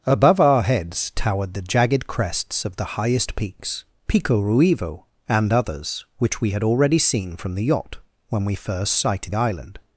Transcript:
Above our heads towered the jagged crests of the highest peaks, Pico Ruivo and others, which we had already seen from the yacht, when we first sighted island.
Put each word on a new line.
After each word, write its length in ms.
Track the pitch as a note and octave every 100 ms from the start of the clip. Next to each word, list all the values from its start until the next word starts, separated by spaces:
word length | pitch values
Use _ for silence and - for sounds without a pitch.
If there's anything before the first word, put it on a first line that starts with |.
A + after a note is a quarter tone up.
Above 340 | - B2+ C3+ F#3+
our 240 | D3 C3
heads 480 | G2+ B2 E2+ - -
towered 420 | - A2+ G2 G2
the 80 | G2
jagged 460 | F2+ B2 A#2+ C3+ -
crests 580 | - F#2 - - -
of 100 | G#2
the 220 | - F#2+ -
highest 380 | A2+ B2 -
peaks, 500 | - G#2 - - - _ _ -
Pico 340 | G#3 - A2+
Ruivo 640 | G2+ A#2 F3+ E3 E2 D#2 _ _ -
and 240 | A2 G#2+
others, 520 | A#2 A#2 D2 D2+ - - _
which 240 | A#2+ -
we 100 | A2
had 120 | G2+
already 340 | A2 A#2+ C#3+ D#3+
seen 400 | - A2+ F#2 E2
from 160 | F#2
the 120 | F#2
yacht, 340 | A#2 C3 - - - _ _
when 140 | G#2+
we 120 | G2+
first 380 | G2 - F#2 G#2
sighted 380 | - C3 G2 -
island. 440 | G#2 A#2 F2+ B1+ G2+ _